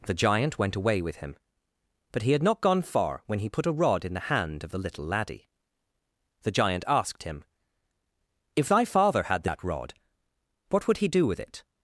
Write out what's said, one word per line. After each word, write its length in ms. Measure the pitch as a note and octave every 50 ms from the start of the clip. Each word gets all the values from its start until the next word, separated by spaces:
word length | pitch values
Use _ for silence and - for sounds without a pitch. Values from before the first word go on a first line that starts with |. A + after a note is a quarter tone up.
| -
The 80 | - F#2
giant 440 | E2+ - G#2+ G#2 G#2+ C3 D#3 -
went 180 | - G#2 G2 -
away 260 | G2+ F#2+ A2+ G#2+ F#2+
with 160 | E2+ E2 -
him; 180 | - D2+ C#2+ C#2 _ _ _ _ _ _ _ _ _ _ _ _ _ _ _
but 120 | - B2 G#2+
he 80 | B2+
had 120 | C#3+ C#3+ D#3
not 180 | G#3 A3+ _
gone 200 | - F#3+ F#3 F#3
far 420 | E3+ - - A#2 F#2 D2+ C2+ - _
when 120 | - G#2+ G2+
he 100 | G#2 G#2+
put 160 | - - -
a 60 | E3+
rod 320 | D#3 D3+ F3 C#3 G2+ F2 -
in 100 | F2+ F2+
the 60 | F#2
hand 420 | - - D3+ A#2+ F2+ D#2 D#2 D2 C#2+
of 80 | E2
the 80 | -
little 280 | F#2 F#2+ F#2+ - - D2
laddie. 440 | D#2+ F#2+ G#2+ G#2+ - B1 G#1 _ _ _ _ _ _ _ _ _ _ _ _ _ _ _ _ _ _ _ _ -
The 80 | G#2+
giant 320 | G2 B2+ A2 G2 F2+ F2+ -
asked 360 | - C#3+ B2+ G#2 - - _ -
him 200 | E2+ D2+ C#2+ - _ _ _ _ _ _ _ _ _ _ _ _ _ _ _ _ _ _ _ _ _ _
"If 140 | D3+ C#3+ -
thy 160 | G3+ A3 A#3+
father 380 | - - F#3+ G3 G#3 - G#2 E2+
had 200 | - F#2+ F2+ -
that 200 | F2 D#2+ - -
rod 300 | F2+ D#2+ C2+ B1 B1 - _ _ _ _ _ _ _ _ _ _ _ _ _ _ _
what 180 | - G3+ -
would 100 | - A3
he 100 | - G#3
do 180 | F3 D3 F#3 E3
with 120 | A2+ F2 -
it?" 240 | - _ - - _ _ _ _